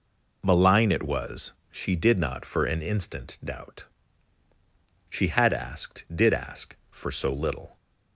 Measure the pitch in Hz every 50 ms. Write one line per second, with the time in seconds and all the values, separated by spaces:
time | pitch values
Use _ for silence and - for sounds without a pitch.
0 | _ _ _ _ _ _ _ _ - 95 90 87 92 92 98 110 117 104 85 -
1 | - 71 71 65 60 - 57 - - - _ _ _ _ - - - - 92 82
2 | 87 117 117 92 80 64 65 - - - - 78 73 - 82 80 78 82 107 104
3 | - - - - 64 - - - - - - - - - _ - - _ _ _
4 | _ _ _ _ _ _ _ _ _ _ _ _ _ _ _ _ _ _ _ _
5 | _ _ - - 98 82 - 120 120 113 90 58 62 60 67 - - - _ -
6 | - _ 85 82 113 113 80 62 62 - - - - _ - _ _ _ - -
7 | - 71 71 - - 71 67 69 80 76 - - - - - _ _ _ _ _
8 | _ _ _